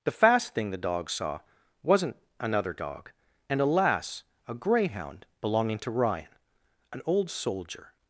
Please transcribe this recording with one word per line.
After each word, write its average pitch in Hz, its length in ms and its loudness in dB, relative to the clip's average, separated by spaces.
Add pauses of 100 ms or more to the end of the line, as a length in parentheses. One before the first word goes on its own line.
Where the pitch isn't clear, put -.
The 143 80 2
fast 233 440 4
thing 107 160 -2
the 95 60 -4
dog 87 320 -2
saw 76 300 -4 (440)
wasn't 180 340 2 (220)
another 104 340 0
dog, 71 380 -8 (360)
and 139 140 0
alas! 147 600 2 (240)
a 120 60 -8
greyhound 117 720 -2 (160)
belonging 110 380 0
to - 100 -6
Ryan, 110 380 0 (640)
an 131 140 -10
old 180 240 0
soldier. - 640 -6 (160)